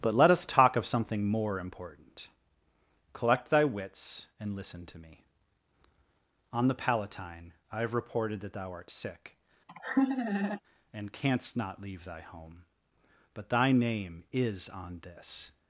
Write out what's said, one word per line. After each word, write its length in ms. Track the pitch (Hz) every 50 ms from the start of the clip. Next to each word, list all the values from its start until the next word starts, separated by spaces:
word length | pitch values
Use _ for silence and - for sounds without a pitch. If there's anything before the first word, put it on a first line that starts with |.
But 140 | - 113 107
let 160 | 120 147 175
us 140 | 180 170 -
talk 280 | - - - 127 123 -
of 100 | 123 104
something 400 | - - 120 110 - 110 104 101
more 340 | 101 104 110 110 107 98 92
important. 680 | 87 90 - - 90 85 76 73 - - _ - - - _ _ _ _ _ _ _ _ _ _ _ _ _ _ _ _ -
Collect 380 | - 123 117 127 127 - -
thy 120 | 156 151 151
wits, 640 | 143 107 101 95 98 - - - - - - - _ _ _
and 160 | 110 104 101
listen 300 | 98 95 - - 87 87
to 100 | - -
me. 220 | 82 80 80 78 - _ _ _ _ _ _ _ _ _ _ _ _ _ _ _ _ _ _ _ _ _ _ _ _ _ _
On 160 | - 117 123
the 80 | 131 127
Palatine, 800 | - - - 120 110 101 101 - - 95 87 85 85 85 85 - _ _ _
I 100 | - 110
have 120 | 117 110 117
reported 480 | 120 113 - - 117 110 107 107 98
that 120 | 98 98 -
thou 180 | 101 95 92
art 180 | 90 85 85 -
sick, 460 | - - - 104 85 - _ - _ _ _ _ _ _ _ - - - - - - 269 269 262 262 254 233 220 202 196 202 202 208 202 _ _ _ _ _ _ -
and 180 | 107 104 101
canst 460 | - - - 139 127 123 - - -
not 240 | 127 107 95 95 -
leave 240 | 98 101 95 87 82
thy 160 | 92 85 80
home. 440 | 80 - - 82 82 82 82 85 87 _ _ _ _ _ _ _ _ _ _ _ _ _
But 160 | _ - 98 _
thy 240 | 123 120 127 135
name 520 | 131 123 120 117 113 107 98 87 82 82 - _
is 380 | - 131 127 113 101 90 - -
on 320 | - 95 90 87 90 85
this 500 | - 90 87 - - - - - - - _ _ _